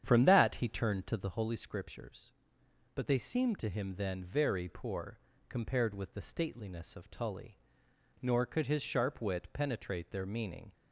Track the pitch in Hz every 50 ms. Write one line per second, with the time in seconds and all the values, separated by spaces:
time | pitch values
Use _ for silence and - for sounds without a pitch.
0 | - - 123 117 131 165 196 180 120 110 - - 127 117 - - 120 110 101 98
1 | 92 - 113 98 98 95 - 117 110 110 117 107 - - - 101 92 - - -
2 | - - - - - - _ _ _ _ _ _ _ _ _ _ _ _ _ -
3 | 123 - 139 123 - - - 247 262 247 208 - - 104 87 104 98 98 92 92
4 | 101 95 92 92 92 87 98 143 151 131 101 92 90 87 - - - 120 98 87
5 | 82 - 107 - _ _ _ _ _ _ - 123 110 - 135 127 117 110 101 98
6 | 98 - _ 104 - - - - 165 156 - 120 107 98 90 85 85 - - 98
7 | 87 - - - 120 110 98 95 98 - - _ _ _ _ _ _ _ _ _
8 | _ _ _ _ - 127 123 120 123 - - 165 143 113 147 147 - - - 135
9 | 120 147 - - 117 101 92 90 - - _ - 147 143 123 - - - 98 87
10 | 85 _ - 98 95 95 107 117 113 95 85 85 85 104 - _ _ _